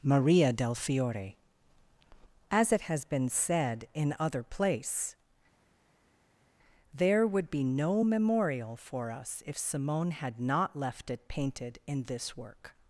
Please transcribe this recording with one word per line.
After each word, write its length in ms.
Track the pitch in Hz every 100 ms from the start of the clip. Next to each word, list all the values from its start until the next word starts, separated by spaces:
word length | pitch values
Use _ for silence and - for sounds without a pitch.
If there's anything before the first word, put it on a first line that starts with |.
Maria 480 | 139 139 135 175 139
del 220 | 117 120
Fiore, 640 | 120 - 131 123 110 95 - _ _ _ _ _ _ _ - - _ _
as 240 | 202 226
it 80 | 214
has 240 | - 156
been 240 | - 139 127
said 560 | - - 170 131 113 113
in 220 | 156 147 135
other 220 | 156 131
place, 760 | - - 196 123 - - - - _ _ _ _ _ _ _ _ _ _ _ _ _ _ _ _ _
there 320 | 139 180 208 226
would 240 | 196 165
be 140 | 147
no 380 | 131 135 156 208
memorial 760 | 226 220 220 226 185 127 113 117
for 340 | - 131 117
us 320 | 117 123 -
if 140 | - 143
Simone 540 | - 147 139 156 175
had 260 | 156 135 113
not 380 | 123 147 185 147
left 340 | 135 - -
it 160 | 120 _
painted 540 | - 139 - 120 117
in 200 | - 143
this 320 | 120 120 - -
work. 400 | 113 - - _